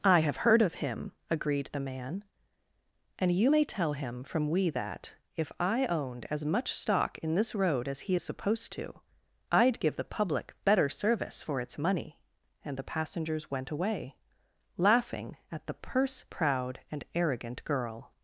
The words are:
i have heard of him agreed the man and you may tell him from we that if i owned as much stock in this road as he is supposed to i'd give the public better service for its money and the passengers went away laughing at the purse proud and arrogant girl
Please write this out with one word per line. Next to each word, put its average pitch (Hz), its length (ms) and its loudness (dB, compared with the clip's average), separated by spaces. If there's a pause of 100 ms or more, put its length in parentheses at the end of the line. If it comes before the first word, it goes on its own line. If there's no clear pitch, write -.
i 180 180 6
have 156 160 0
heard 220 260 6
of 185 120 0
him - 360 -4 (180)
agreed 147 440 0
the 147 60 -4
man 135 440 -6 (960)
and 180 120 4
you 202 200 4
may 302 160 4
tell 160 280 0
him 123 300 -4
from 151 260 -2
we 180 200 2
that 107 460 -6 (200)
if 160 240 -2
i 220 280 0
owned 131 440 -2
as 147 140 -2
much 180 280 0
stock - 440 0
in 160 180 -2
this 214 180 2
road 156 360 0
as 139 120 -6
he 185 140 0
is 175 100 2
supposed - 500 -2
to - 280 -8 (500)
i'd 233 280 4
give - 180 2
the - 80 -4
public 170 480 -2 (120)
better 190 260 4
service - 520 -2
for 135 200 -2
its - 180 -8
money 160 420 -2 (440)
and 139 120 -4
the 135 140 -8
passengers 156 600 -4
went 131 200 -4
away 160 460 -4 (600)
laughing 196 600 2 (120)
at - 180 -8
the - 80 -6
purse - 540 -2
proud 131 520 -2 (100)
and 147 140 -6 (100)
arrogant 127 480 -2
girl 123 480 -4 (120)